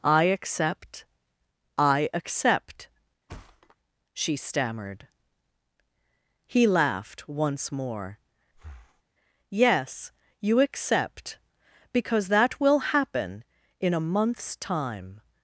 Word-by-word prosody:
"I 155 +2 +6
accept... 175 -3 -2 0.7
I 145 0 +4
accept," 170 0 -1 1.2
she 155 - -1
stammered. 115 -9 -5 1.4
He 240 -2 +5
laughed 150 - 0
once 145 -2 -3
more: 110 -7 -7 1.3
"Yes, 215 - +2 0.3
you 220 +4 +3
accept, 275 +1 0 0.5
because 225 -4 0
that 215 +8 +3
will 280 0 +4
happen 120 - -1 0.4
in 180 -2 +1
a 165 - 0
month's 210 +9 -1
time 110 - -6
155 Hz, 80 wpm, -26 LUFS, 130-215 Hz, 1.4 s, I